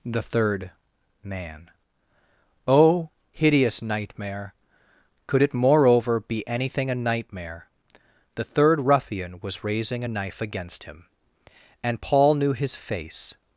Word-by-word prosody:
The 115 -2 -3
third 105 -5 -2 0.5
man 85 -4 -11 1.0
Oh, 160 +4 +5 0.2
hideous 145 -8 +3
nightmare! 100 -2 -7 0.7
Could 135 +1 +3
it 145 - +1
moreover 125 -3 +4
be 110 0 -6
anything 130 +3 -3
a 125 - -1
nightmare? 105 -9 -5 0.7
the - - -6
third 155 +2 +4
ruffian 105 -10 0
was 95 -4 -7
raising 115 +3 -2
a 120 - -4
knife 100 -5 -6
against 100 -5 -7
him; 80 +4 -15 0.8
and 120 -2 -4
Paul 140 +1 +5
knew 140 -1 0
his 135 0 -3
face 85 -8 -3
115 Hz, 120 wpm, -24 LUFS, 100-135 Hz, 1.0 s, Oh